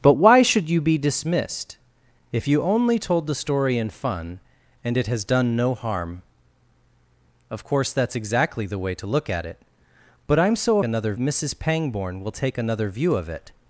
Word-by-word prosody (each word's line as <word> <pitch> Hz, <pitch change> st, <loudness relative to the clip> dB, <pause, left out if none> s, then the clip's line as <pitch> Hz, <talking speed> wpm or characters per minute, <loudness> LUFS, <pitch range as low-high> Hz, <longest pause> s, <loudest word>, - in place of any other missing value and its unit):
"But 140 Hz, -, +9 dB
why 220 Hz, -, +9 dB
should 225 Hz, -9 st, +3 dB
you 170 Hz, 0 st, +2 dB
be 160 Hz, +1 st, +3 dB
dismissed? 155 Hz, +4 st, -2 dB, 0.5 s
If 115 Hz, +2 st, -3 dB
you 145 Hz, +1 st, +3 dB
only 230 Hz, +5 st, +3 dB
told 175 Hz, -7 st, -1 dB
the 150 Hz, -, -2 dB
story 140 Hz, -3 st, 0 dB
in 110 Hz, -2 st, -2 dB
fun, 85 Hz, -2 st, -6 dB, 0.4 s
and 120 Hz, +1 st, -2 dB
it 125 Hz, -4 st, 0 dB
has 115 Hz, -2 st, -2 dB
done 125 Hz, +2 st, +1 dB
no 125 Hz, +2 st, +1 dB
harm" 90 Hz, -6 st, -6 dB, 1.3 s
"Of -, -, -9 dB
course 140 Hz, -2 st, -1 dB
that's 125 Hz, -2 st, -1 dB
exactly 115 Hz, -1 st, -1 dB
the 100 Hz, 0 st, -6 dB
way 95 Hz, 0 st, -4 dB
to -, -, -12 dB
look 145 Hz, +9 st, -2 dB
at 85 Hz, -2 st, -3 dB
it. 80 Hz, -, -13 dB, 0.6 s
But 150 Hz, +2 st, +3 dB
I'm 195 Hz, +7 st, +4 dB
so 225 Hz, -1 st, +2 dB
another 110 Hz, -2 st, -2 dB
Missus 140 Hz, +2 st, -1 dB
Pangborn 115 Hz, -, -3 dB
will 110 Hz, +3 st, -7 dB
take 130 Hz, -2 st, -4 dB
another 110 Hz, -3 st, -2 dB
view 150 Hz, -, 0 dB
of 85 Hz, -2 st, -6 dB
it. 80 Hz, -, -11 dB
125 Hz, 185 wpm, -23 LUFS, 105-160 Hz, 1.3 s, But